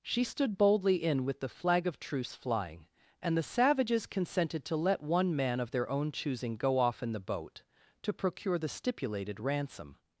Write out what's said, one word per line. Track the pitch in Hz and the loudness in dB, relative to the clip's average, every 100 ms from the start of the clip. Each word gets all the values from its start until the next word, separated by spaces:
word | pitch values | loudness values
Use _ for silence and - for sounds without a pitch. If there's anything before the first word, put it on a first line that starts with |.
She | - - | -2 -2
stood | 247 - 269 196 | -2 0 -2 4
boldly | 202 208 190 | 6 6 4
in, | 185 165 139 | 2 2 2
with | 131 131 | 0 -2
the | 131 | -6
flag | - 175 175 | -2 2 2
of | 170 147 | 2 -4
truce | - 139 120 | -4 -4 -4
flying, | - 127 113 87 82 78 _ _ _ | -6 0 0 0 -8 -18 _ _ _
and | 175 165 | 0 0
the | |
savages | 160 - 262 269 233 233 - | 0 2 4 4 2 0 0
consented | 196 180 - 165 160 | -2 0 0 0 -2
to | - | -2
let | 156 175 196 | 0 0 0
one | 147 175 185 | 0 0 2
man | 147 131 123 | 2 0 0
of | 120 | 0
their | 127 120 | -2 0
own | 139 151 | -2 -2
choosing | - 151 123 120 | -2 -4 -2 -4
go | 113 135 131 | -2 0 2
off | 123 - | 2 0
in | 120 | -4
the | 110 | -4
boat | 95 95 80 - _ _ _ _ | -4 -6 -6 -16 _ _ _ _
to | - | -6
procure | - 185 - 196 175 | -2 -4 -2 -2 -2
the | 151 | -2
stipulated | - - - 117 104 98 101 | -2 -4 -2 -4 -2 -4 -4
ransom. | 123 143 143 - 73 69 _ _ | -2 -2 -4 -8 -14 -16 _ _